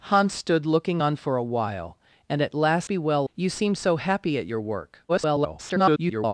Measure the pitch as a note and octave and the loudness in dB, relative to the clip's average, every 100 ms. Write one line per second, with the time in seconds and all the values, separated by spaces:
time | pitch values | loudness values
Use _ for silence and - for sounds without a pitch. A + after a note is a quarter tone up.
0 | - G3+ G3+ - - E3 D3+ D#3+ - E3+ | 4 2 4 -2 0 0 2 0 2 0
1 | D3 D3+ D3+ B2+ A#2+ A#2 G#2+ G2 E2+ - | 0 0 -2 -2 -2 -2 -2 -6 -10 -14
2 | _ _ _ C#3+ C#3+ D3 D#3 E3+ - F#3+ | _ _ _ -2 -2 2 2 2 -2 -4
3 | D3+ D3 C#3 - F3+ - G#3 G3 F#3+ D#3+ | 0 0 -2 -2 -4 -2 -2 0 0 0
4 | F#3 G3 E3+ C#3 F#2 A2+ G#2+ G2+ D2+ - | -2 -2 -2 -4 -4 -6 -4 -8 -8 -20
5 | - F3+ D#3 D3 D3 D#3+ - F#3 F#3+ D3+ | -2 0 2 2 2 0 -4 2 4 4
6 | E3+ A2 A2 | 0 0 0